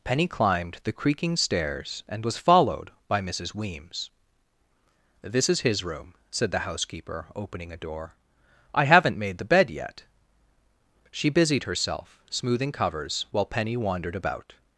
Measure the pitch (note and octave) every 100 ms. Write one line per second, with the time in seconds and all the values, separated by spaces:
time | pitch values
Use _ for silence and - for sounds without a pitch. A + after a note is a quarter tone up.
0 | - C3 F3+ - G#2 F2 F2 - - -
1 | C#3+ D3 E3+ E3+ - F#2 D2+ C#2 D2+ -
2 | - G#2 A#2 - - F3+ B2 D2 - _
3 | _ G2+ F#2 - F2 G2+ G#2+ D#2 D#2+ -
4 | - _ _ _ _ _ _ _ _ _
5 | _ _ G2 B2 C3+ F3 C3+ G#2 F2 D2
6 | C2+ _ _ - A2 F2 - E2 - E2
7 | - E2 D#2+ - G#2 F2+ E2+ E2 E2 D#2
8 | D#2+ _ _ _ _ _ _ - C#3 F3
9 | D3 F2+ G2+ F2+ G2 F3 F#3 D2 B1 -
10 | _ _ _ _ _ _ _ _ _ _
11 | _ - D3+ D#3 D#3+ C3+ - F2+ - D2+
12 | - _ _ - B2 A#2+ C#3 C#3+ F#2+ D#2
13 | C#2+ - - G#2 G2+ - A2 A#2+ G#2 F2+
14 | E2+ F#2+ E2 C2 - - _